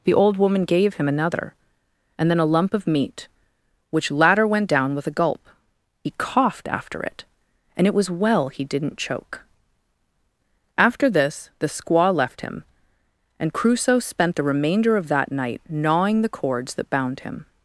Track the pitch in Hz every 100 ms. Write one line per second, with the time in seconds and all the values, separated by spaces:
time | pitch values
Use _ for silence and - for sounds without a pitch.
0 | - 170 202 196 196 196 175 175 202 -
1 | 143 147 165 165 - _ _ _ _ _
2 | _ - 160 170 156 160 190 208 170 151
3 | 131 - - _ _ _ _ _ _ 160
4 | - 143 165 202 220 208 208 143 135 143
5 | 156 147 170 - _ _ _ _ _ _
6 | 147 - - 254 247 - - - - -
7 | - - - _ _ _ _ - 185 196
8 | 185 175 214 220 135 - 139 139 143 -
9 | - 131 _ - _ _ _ _ _ _
10 | _ _ _ _ _ _ _ - 220 -
11 | 277 170 143 - - _ 156 - - 165
12 | 185 175 127 - - - - _ _ _
13 | _ _ _ _ 156 - 233 240 - 254
14 | - - 175 170 143 143 151 196 226 214
15 | 151 143 - 139 123 - - 151 156 165
16 | 196 220 220 - 135 123 131 - - 139
17 | 127 135 - - - _